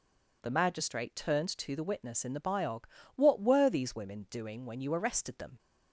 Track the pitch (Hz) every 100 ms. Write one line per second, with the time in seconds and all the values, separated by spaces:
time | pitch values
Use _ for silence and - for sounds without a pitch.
0 | _ _ _ _ 117 139 180 165 - 117
1 | 120 - - 147 180 - - 139 160 208
2 | 123 117 123 139 185 196 151 113 - -
3 | - - 294 - 208 277 277 170 127 113
4 | 98 104 101 123 110 110 127 117 135 165
5 | 226 - - - - 123 _ _ _